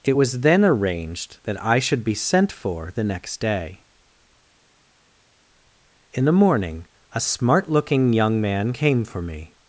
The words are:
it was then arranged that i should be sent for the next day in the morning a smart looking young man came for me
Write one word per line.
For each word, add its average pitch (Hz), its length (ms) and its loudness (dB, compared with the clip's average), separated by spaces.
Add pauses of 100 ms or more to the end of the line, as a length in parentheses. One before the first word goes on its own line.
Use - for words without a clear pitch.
it 135 140 2
was 131 260 0
then 165 240 4
arranged 90 760 -2
that 101 220 -8
i 117 160 4
should 123 240 -2
be 110 100 -2
sent 190 380 0
for 85 420 -8
the 117 80 -2
next 98 380 -6
day 92 420 -4 (2250)
in 131 120 0
the 151 60 2
morning 107 540 2 (280)
a 120 60 -2
smart 143 480 0
looking 139 460 2
young 110 260 2
man 104 320 -2
came 123 360 0
for 92 160 -10
me 80 320 -12 (140)